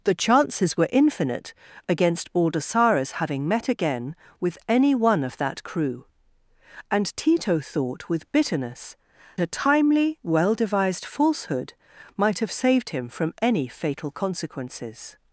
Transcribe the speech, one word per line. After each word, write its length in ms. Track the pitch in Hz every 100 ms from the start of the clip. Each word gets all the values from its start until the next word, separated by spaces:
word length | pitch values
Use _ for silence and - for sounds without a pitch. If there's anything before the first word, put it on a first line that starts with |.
The 120 | -
chances 600 | - - 254 294 - 180
were 120 | - 170
infinite 600 | 262 302 - 139 120 - - - - -
against 460 | 170 175 170 -
Baldassarre's 760 | 180 165 151 - 233 233 160 131
having 360 | - 165 139 147
met 220 | 226 226
again 460 | - 165 123 123 165 - _
with 180 | 180 - -
any 280 | 240 285
one 280 | 262 226 196
of 140 | 131 -
that 260 | 139 -
crew, 420 | - 175 147 123 - _ _ _ _ _ _ - -
and 260 | 208 202
Tito 440 | - - 330 - 165
thought 500 | - 156 127 127 -
with 220 | 165 -
bitterness 640 | 294 294 151 123 120 - - _ _ - -
a 60 | 170
timely, 760 | - 277 294 294 302 311 311
well 300 | - 156 180
devised 500 | 220 220 202 190 180
falsehood 720 | - - 311 302 - 131 - _ _ - - -
might 240 | 208 196
have 120 | 214
saved 380 | - 254 262 -
him 200 | 143 120
from 240 | - 165 -
any 260 | 240 208 127
fatal 420 | - 156 135 147
consequences. 1080 | - 190 180 160 - 123 - 117 110 - - _